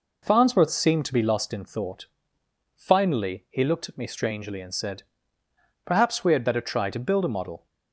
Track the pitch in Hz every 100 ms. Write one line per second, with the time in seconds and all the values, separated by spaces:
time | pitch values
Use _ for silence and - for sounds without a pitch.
0 | _ _ - 220 247 196 151 - 165 160
1 | 143 127 110 107 - 104 92 113 92 92
2 | - _ _ _ _ _ _ _ - 185
3 | 196 127 95 92 _ - 135 165 - -
4 | 113 - 117 107 104 98 92 - 104 95
5 | _ _ _ _ _ _ _ _ - 175
6 | 233 - 180 147 120 117 - 120 98 117
7 | 127 196 175 101 90 82 _ _ _